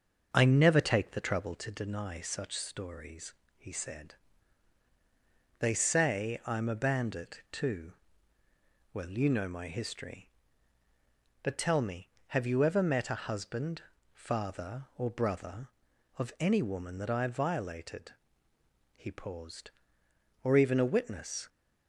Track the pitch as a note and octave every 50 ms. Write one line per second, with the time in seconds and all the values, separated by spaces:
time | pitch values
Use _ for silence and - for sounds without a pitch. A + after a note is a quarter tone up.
0 | _ _ _ _ _ _ - B2+ B2+ C3 C3 C#3 D#3 E3+ D#3 D3+ - - - G#2
1 | - - - A2 - - G#2 F2+ G2 G2 E2+ - - A2+ G2+ - G#2+ G2+ G2+ G#2
2 | G#2 G2 E2+ D#2 - - - - G2 - - - - - - - F#2+ F2 E2+ D#2
3 | D#2 D2+ D#2+ E2 - - - _ _ _ _ _ - B2 B2 - - - D#2 D2+
4 | D2 D2+ - _ _ _ _ _ _ _ _ _ _ _ _ _ _ _ _ _
5 | _ _ _ _ _ _ _ _ _ _ _ _ A#2+ A#2 A2 - - - - E3+
6 | E3 D3 G#2+ G2 G#2+ A2+ A#2 - - B2 A#2 A2 A2+ A#2 A2+ A2 C3 C3+ C3+ C3
7 | B2 A2 F#2+ E2+ F2 - - - - _ - - - C3+ G#2 E2+ D#2+ E2+ - _
8 | _ _ _ _ _ _ _ _ _ _ _ _ _ _ _ _ _ _ - G#2+
9 | F2 F2 F#2+ A#2 C3+ D3 C3+ A2 G2 F2+ F2+ F2 F2+ F2 E2 A2 A2+ - - -
10 | - F2+ F2+ F#2+ - _ _ _ _ _ _ _ _ _ _ _ _ _ _ _
11 | _ _ _ _ _ _ _ _ - C#3 - - - E3+ E3 D3+ B2 G2+ F2+ F2+
12 | - _ _ _ _ _ - C3+ A#2+ B2 B2 B2+ C#3+ D#3+ F3 G3+ F#3+ E3+ C#3 B2
13 | - - B2 - - - A2+ G2+ - _ - A#2 C3+ E3 E3 - - - _ _
14 | _ _ _ - - - B2 A2 G#2 F#2+ F#2 - F2+ F2 A2+ C3 C#3 _ _ -
15 | B2+ A#2+ A2 - A#2 G#2 F#2 - - F2 G2+ A2 C3+ - _ _ _ _ _ _
16 | _ _ _ - B2 - - _ D#3 F#3 A3+ G#3+ C#3+ G2 F#2+ F#2 F2+ F2+ F2+ F2+
17 | G2+ G#2+ A#2 A#2+ B2+ B2+ A#2+ B2+ C#3 E3 F3 C#3 G2+ F2+ E2 E2 - - - D#2+
18 | - - - _ _ _ _ _ _ _ _ _ _ _ _ _ _ _ _ _
19 | - G2+ F2+ - - G#2 F2+ E2+ E2 E2 - - - - _ _ _ _ _ _
20 | _ _ _ _ _ _ _ _ - B2+ C3+ C#3 C#3 B2 C3 C3 B2+ B2 D#3+ A#3
21 | - - G#2 E2 - - - - - - _ _ _ _ _ _ _